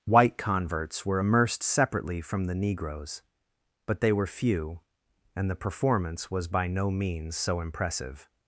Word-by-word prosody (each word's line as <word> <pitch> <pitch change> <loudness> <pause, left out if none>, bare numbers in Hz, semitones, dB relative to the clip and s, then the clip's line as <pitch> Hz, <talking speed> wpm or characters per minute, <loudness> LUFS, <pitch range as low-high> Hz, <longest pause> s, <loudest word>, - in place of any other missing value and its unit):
White 120 +2 +7
converts 85 -6 -2
were 95 -1 +1
immersed 110 +4 +4
separately 85 -1 +2
from 95 +3 -3
the 90 0 -3
negroes, 80 -7 -4 0.6
but - - -2
they 110 -2 +4
were 100 -1 +1
few, 85 -7 -2 0.6
and 95 +1 -1
the 90 - -4
performance 100 -6 -1
was 90 -2 -2
by 90 0 0
no 95 +2 0
means 85 -4 -3
so 85 +1 0
impressive. 80 -5 -5
90 Hz, 150 wpm, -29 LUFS, 85-100 Hz, 0.6 s, White